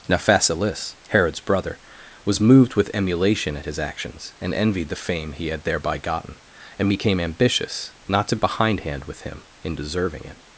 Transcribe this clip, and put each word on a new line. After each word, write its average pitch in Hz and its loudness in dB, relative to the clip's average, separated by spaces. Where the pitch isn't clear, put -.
Now 92 2
Phasaelus, 92 0
Herod's 87 2
brother, - -2
was 101 0
moved 120 8
with 104 2
emulation 92 0
at 71 -10
his 78 -6
actions, - -8
and 92 -4
envied 95 0
the 87 -4
fame 80 -6
he 82 -6
had 76 -4
thereby 78 -2
gotten, 82 -6
and 98 2
became 101 2
ambitious - -2
not 98 0
to - 0
behindhand 92 0
with - -12
him 73 -12
in 82 -6
deserving 76 -4
it. 71 -16